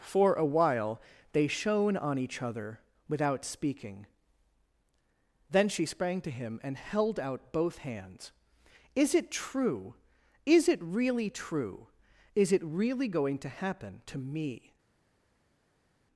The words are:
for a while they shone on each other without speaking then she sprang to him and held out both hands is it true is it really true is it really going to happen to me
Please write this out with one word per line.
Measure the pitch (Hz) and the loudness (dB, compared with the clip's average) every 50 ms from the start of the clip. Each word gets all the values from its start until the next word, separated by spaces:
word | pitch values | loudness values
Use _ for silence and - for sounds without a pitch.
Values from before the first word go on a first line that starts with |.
for | - - - 196 196 196 - | -14 0 2 4 6 6 4
a | - 160 | 4 2
while | 147 143 160 170 156 127 117 104 107 92 - - - - - _ _ | 2 4 4 4 4 4 2 0 -2 -4 -6 -10 -20 -20 -20 _ _
they | - 151 151 | 2 2 2
shone | - - - - 214 214 208 208 208 196 | 2 0 -2 -2 0 2 2 2 2 2
on | - - 147 139 | 0 0 -2 -2
each | 131 127 123 - - | -2 -4 -4 -6 -6
other | 131 120 110 113 104 107 110 - _ _ _ _ _ | -6 -6 -6 -6 -8 -8 -12 -14 _ _ _ _ _
without | - 151 139 151 143 147 160 - | -4 0 2 2 2 2 0 -4
speaking | - - - - 143 131 - - 104 98 101 98 _ _ _ _ _ _ _ _ _ _ _ _ _ _ _ _ _ _ _ _ _ _ _ _ _ _ _ _ _ | -10 -8 -2 -2 -2 -2 -4 -10 -12 -12 -14 -16 _ _ _ _ _ _ _ _ _ _ _ _ _ _ _ _ _ _ _ _ _ _ _ _ _ _ _ _ _
then | 147 190 208 208 | 4 4 4 4
she | - - 165 | 2 0 -2
sprang | 143 - - 185 180 180 185 | -2 -2 -4 -2 -2 -2 -4
to | - 160 | -6 -6
him | 123 123 123 110 113 113 - | -6 -6 -6 -6 -8 -6 -6
and | 139 135 | -8 -8
held | - - - 208 214 214 220 208 180 | -8 -8 -2 0 2 2 2 0 -2
out | 131 135 131 123 - - | -4 -4 -4 -6 -8 -4
both | - 160 170 175 - | 0 0 0 0 -2
hands | - - 139 117 101 92 92 95 - - - _ _ _ _ _ _ _ - - - _ _ _ | -6 -8 -8 -8 -8 -10 -12 -16 -16 -18 -18 _ _ _ _ _ _ _ -20 -20 -20 _ _ _
is | 254 294 277 - | 2 2 4 4
it | 339 - - | 2 2 0
true | - - - - - 269 262 214 139 98 - 196 - - _ _ _ _ _ _ _ _ _ | -8 -8 -8 -6 -4 0 0 0 0 -2 -6 -12 -16 -18 _ _ _ _ _ _ _ _ _
is | - 320 349 294 | 6 6 6 8
it | - 311 - | 4 2 2
really | 170 165 180 226 254 254 247 233 226 196 | -2 -4 -2 0 2 2 2 0 -2 -4
true | - - - - 170 151 123 98 90 - - - _ _ _ _ _ _ _ _ _ | -6 -8 -8 -2 -2 -2 -2 -2 -6 -10 -16 -20 _ _ _ _ _ _ _ _ _
is | 208 202 160 | 2 4 4
it | 196 - | 4 2
really | - 156 151 180 214 240 262 247 277 226 | 2 -2 -2 0 0 0 0 0 -2 0
going | 170 160 139 139 139 135 | 0 0 2 2 0 -4
to | - 139 | -6 -10
happen | - - 185 190 190 - 110 101 95 110 _ | -8 -6 -6 -6 -6 -6 -10 -14 -14 -14 _
to | - - 143 | -10 -10 -8
me | 127 135 147 160 156 143 117 - _ - _ _ _ _ _ _ _ _ _ _ _ _ _ _ _ _ _ _ _ _ _ _ _ _ _ _ _ _ _ | -8 -6 -6 -4 -4 -4 -6 -8 _ -20 _ _ _ _ _ _ _ _ _ _ _ _ _ _ _ _ _ _ _ _ _ _ _ _ _ _ _ _ _